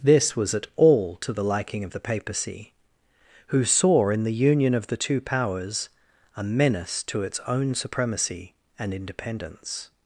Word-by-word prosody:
This 150 Hz, +1 st, +6 dB
was 105 Hz, -4 st, -1 dB
at 105 Hz, -, -3 dB
all 105 Hz, -, +6 dB
to 120 Hz, +7 st, -6 dB
the 100 Hz, -1 st, -4 dB
liking 100 Hz, 0 st, -3 dB
of 90 Hz, -, -11 dB
the -, -, -7 dB
Papacy, -, -, -5 dB, 0.7 s
who 135 Hz, -2 st, +2 dB
saw 170 Hz, -, +6 dB
in 110 Hz, +1 st, 0 dB
the 110 Hz, -, -1 dB
union 135 Hz, +1 st, +4 dB
of 115 Hz, -2 st, -3 dB
the 120 Hz, -, -3 dB
two 135 Hz, +1 st, -1 dB
Powers 105 Hz, -5 st, -3 dB, 0.5 s
a 105 Hz, -, -6 dB
menace 105 Hz, -5 st, 0 dB
to 105 Hz, -, -4 dB
its 95 Hz, -, -5 dB
own 130 Hz, +2 st, -1 dB
supremacy 115 Hz, -, -3 dB, 0.2 s
and 100 Hz, -4 st, -5 dB
independence. 100 Hz, +4 st, -8 dB
110 Hz, 160 wpm, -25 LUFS, 100-130 Hz, 0.7 s, This